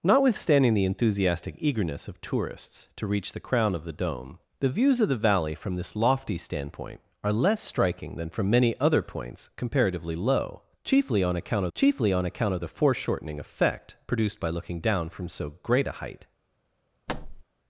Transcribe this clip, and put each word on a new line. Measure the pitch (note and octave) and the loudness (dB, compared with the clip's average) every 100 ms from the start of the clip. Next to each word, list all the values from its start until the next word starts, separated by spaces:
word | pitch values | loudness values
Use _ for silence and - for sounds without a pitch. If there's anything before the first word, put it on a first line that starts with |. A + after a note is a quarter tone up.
Notwithstanding | E3+ C4 C4+ G#3 - C#3+ B2+ | 4 6 4 2 4 6 6
the | G#2+ | 4
enthusiastic | F#2+ F#2+ A#2 G2+ F#2 E2+ - D2+ | 2 2 2 4 2 2 -4 -2
eagerness | D3+ A2+ F2 C#2+ - | -2 0 -2 -4 -10
of | F2+ | -12
tourists | - B2 D#2 - - - - | -4 -2 -2 -8 -16 -18 -20
to | - | -8
reach | G2+ G#2 - | -2 -2 -2
the | G2 | -10
crown | - B2 A2 | -2 2 2
of | E2+ | 0
the | E2 | -6
Dome | D2+ F2+ C2 C2 F2 _ _ | -4 -4 -4 -10 -16 _ _
the | C3+ | -2
views | D3+ C#4 B3 | 2 2 2
of | G3 | 2
the | |
Valley | A#2+ G#2+ G2 D#2 | 2 2 2 0
from | D#2 G2+ | -4 -4
this | F2+ F2 | -4 -4
lofty | G#2+ A#2 C3+ - F2 | 0 2 2 -2 -6
standpoint | - D#2+ C#2+ - A1+ G#1+ _ _ | -4 -6 -6 -8 -12 -12 _ _
are | G#2 | -2
less | G#2+ E3 A3 | 2 2 0
striking | - - F#2+ F2 D2+ | -4 0 0 0 -8
than | D#2 E2 | -6 -6
from | - G2 | -2 2
many | A#2+ A#2+ - | 4 4 2
other | D3+ C3+ | 2 2
points | - - A#1+ - - - | 0 -8 -8 -12 -18 -8
comparatively | B2 C#3+ G#2 F2 E2 | -4 0 0 0 -4
low, | E2 A2 B2 A#1 - _ _ | -2 0 -2 -2 -10 _ _
chiefly | - C4+ - G#2+ | 0 2 2 2
on | F2+ | 2
account | F2+ - G#2+ F#2 | 0 -2 -2 -2
chiefly | - C#4 - A2 | 2 0 2 2
on | F#2 | 2
account | F2+ - G#2+ | 0 -2 -2
of | F2+ | -2
the | D#2+ | -6
foreshortening | - D3 B2+ - F#2 - D2+ | 2 2 2 -2 -4 -4 -8
effect | - - C#3 - - - - | -10 0 0 0 -14 -20 -4
produced | A2+ G#2 - | 0 0 -2
by | E2 | -4
looking | E2+ - F2 | -4 -6 -4
down | A2 F#2+ E2 | 0 0 -2
from | - F2 | -6 -10
so | - D2+ D2+ | -6 -8 -8
great | - B2 F#2+ | 0 0 0
a | - | -6
height. | A1+ - - _ _ _ _ _ _ _ - - - - - _ | -12 -12 -20 _ _ _ _ _ _ _ -8 -8 -8 -14 -18 _